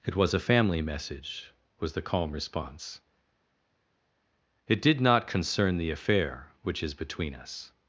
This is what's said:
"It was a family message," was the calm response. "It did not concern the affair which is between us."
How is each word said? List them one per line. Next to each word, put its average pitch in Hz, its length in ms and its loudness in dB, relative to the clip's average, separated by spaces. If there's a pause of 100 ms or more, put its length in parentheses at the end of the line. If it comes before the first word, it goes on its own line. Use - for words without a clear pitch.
"It - 120 -4
was 92 180 4
a 92 60 2
family 104 420 4
message," 76 680 -8 (280)
was 80 140 -2
the 92 80 -4
calm 85 320 -2
response. 73 720 -8 (1700)
"It 110 120 4
did 147 200 4
not 120 260 6
concern 92 500 0
the 82 140 -2
affair 76 640 0 (100)
which 85 220 -4
is 73 100 -6
between 80 400 -6
us." - 380 -16 (160)